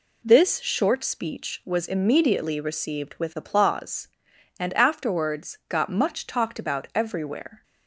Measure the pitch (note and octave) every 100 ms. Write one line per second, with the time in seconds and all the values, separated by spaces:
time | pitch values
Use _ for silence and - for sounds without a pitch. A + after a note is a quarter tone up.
0 | _ _ A3+ B3 F4+ - - - G3 C4
1 | - - D#3+ - - - - F3 F3 F#3+
2 | G3 D4 E4 G3 D#3 D3+ D3+ - - D3
3 | C#3+ - E3 D#3+ - G3+ F#3+ - - -
4 | - _ _ _ _ _ F3+ - C4 -
5 | A#3+ F3 D#3 D3+ - - _ E3 - F#3
6 | D#4+ - - B3 A3+ - D#3+ C#3 - -
7 | A3+ E3+ D3+ - - G#3+ _ _